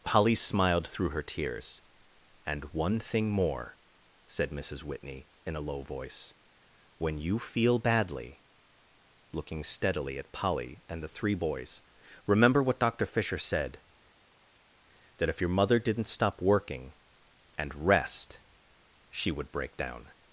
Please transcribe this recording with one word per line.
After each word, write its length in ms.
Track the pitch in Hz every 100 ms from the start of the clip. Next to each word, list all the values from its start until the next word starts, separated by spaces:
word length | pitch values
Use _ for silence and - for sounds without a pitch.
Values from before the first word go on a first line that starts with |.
Polly 320 | - 110 107
smiled 520 | 110 - 101 92 87 82
through 220 | - 87
her 120 | 76
tears. 600 | - - 71 58 - - - _ - - - -
"And 220 | - 73 69
one 260 | 78 82 110
thing 300 | - 113 110
more," 480 | 104 85 65 60 - _ _ _ _
said 260 | - - 73
Missus 320 | 73 - 71
Whitney 440 | 76 67 69 67 - _
in 100 | -
a 60 | 78
low 220 | 73 71
voice, 500 | 67 67 67 - - - _ _ _ _ - _
"when 220 | 82 76
you 200 | 80 110
feel 400 | - 117 117 120
badly," 600 | 117 113 95 67 60 - _ _ _ _ _ _ _ _ _
looking 300 | 80 - 80
steadily 560 | - - 98 80 69 67
at 140 | -
Polly 500 | - 95 76 62 71 -
and 160 | 82
the 40 | 78
three 260 | - 107
boys, 480 | 98 82 67 65 - _ - - - -
"remember 360 | 101 120 135
what 180 | 131 -
Doctor 260 | 117 - 101
Fisher 320 | - - 85
said; 420 | - 82 67 - - _ _ _ _ _ _ _ _ _ _ - - -
that 120 | 82
if 100 | -
your 100 | 87
mother 280 | 92 101 117
didn't 360 | 117 110 110
stop 280 | - 104 -
working, 520 | 92 101 - 65 65 - _ _ _ _ _ -
and 300 | 73 73 82
rest, 560 | 92 - - - - - - _ - _ _ _
she 180 | - 98
would 220 | 71 69
break 260 | 71 64 -
down." 320 | 65 60 60 - _